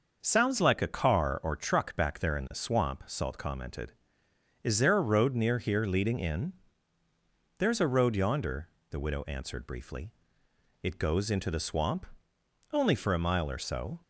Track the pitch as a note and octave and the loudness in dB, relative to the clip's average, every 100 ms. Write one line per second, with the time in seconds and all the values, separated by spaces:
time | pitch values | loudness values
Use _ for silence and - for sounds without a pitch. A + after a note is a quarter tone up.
0 | _ _ - G#3+ B3+ A#3+ D#3+ A#2 F2+ - | _ _ 0 2 2 4 4 4 0 2
1 | C3+ G2 C#2+ C#2 D#2+ D2+ - E3+ - - | 4 6 4 0 -2 -4 0 0 0 -2
2 | D2+ - E2+ D2 C2 - - A#2 D2 C2+ | -2 0 -2 -2 -4 -8 -2 0 0 -4
3 | - - C2+ - D2 C2+ B1 - A#1 _ | -10 -6 -6 -4 -6 -6 -8 -8 -10 _
4 | _ _ _ _ _ _ A#2+ G#2 C#3+ G#3 | _ _ _ _ _ _ -2 2 4 4
5 | B2 G#2+ B2+ B2 A2+ A#2+ A2 G2+ A2 F#2 | 4 4 4 2 0 0 0 0 2 2
6 | G2+ A2 E2+ D#2+ D#3 - _ _ _ _ | 2 0 -2 -2 -4 -8 _ _ _ _
7 | _ _ _ _ _ _ G3+ A#3 D#3 C3 | _ _ _ _ _ _ -2 2 2 4
8 | B2 G#2 F#2+ C#3+ E2 C2+ D#2+ _ _ D2 | 4 4 2 0 -2 -6 -10 _ _ -4
9 | D2 C#2+ C#2+ C2+ - C2 A#1+ B1 - C2 | -2 -4 -4 -8 -8 -10 -10 -12 -10 -10
10 | F#2+ _ _ _ _ _ _ _ F#2 - | -12 _ _ _ _ _ _ _ -6 -2
11 | D#2 E2+ G#2 G2 - E2 - D#2+ D#2+ F3 | 0 2 2 -2 0 -4 -2 -2 0 -2
12 | - - _ _ _ _ _ D4 B3+ B2 | -8 -20 _ _ _ _ _ 0 2 2
13 | G#2+ E2+ E2+ F2+ D2+ C2 - B1+ C2+ E3+ | 0 0 2 0 -2 -6 -6 -6 -6 -10